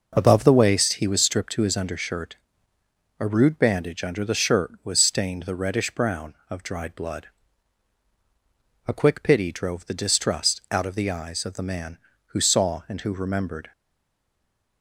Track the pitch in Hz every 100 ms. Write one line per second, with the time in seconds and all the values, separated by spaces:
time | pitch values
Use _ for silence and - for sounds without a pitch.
0 | _ - 120 110 143 127 107 98 - -
1 | 101 98 - 107 - - 104 98 92 87
2 | - 87 82 - _ _ _ _ _ _
3 | _ _ 107 107 143 156 120 92 85 82
4 | 92 90 104 107 - 117 82 - 101 87
5 | - - 95 90 90 90 95 113 - -
6 | 117 85 76 _ _ 92 - 87 85 -
7 | 82 78 - _ _ _ _ _ _ _
8 | _ _ _ _ _ _ _ _ - -
9 | 147 - - 127 90 - 92 87 - 95
10 | 101 - - 80 - - _ 98 92 95
11 | 101 85 82 82 98 - 92 90 82 85
12 | _ _ _ 104 - 117 92 82 - 98
13 | 110 92 92 98 92 80 - _ _ _
14 | _ _ _ _ _ _ _ _